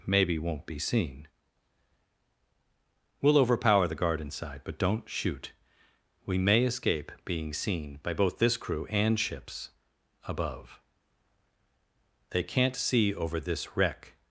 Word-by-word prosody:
Maybe 95 -4 +3
won't 80 -1 -4
be 80 -3 -8
seen. 80 - -1 1.9
We'll 150 +1 +6
overpower 115 -7 +5
the 80 - -5
guard 80 -1 0
inside, 75 -2 -8
but - - -9
don't 110 +4 0
shoot. - - -4 0.7
We 95 - -1
may 100 +6 +5
escape 125 -11 0
being 80 -3 -4
seen 75 -4 -3
by 85 - -3
both 95 0 +1
this 115 0 +4
crew - - -5
and 110 +1 +2
ships - - -4 0.6
above. - - -6 1.5
They 90 - +1
can't 130 +4 +2
see 115 -5 +3
over 80 -3 -3
this - - -5
wreck." - - 0
95 Hz, 125 wpm, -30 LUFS, 80-115 Hz, 1.9 s, We'll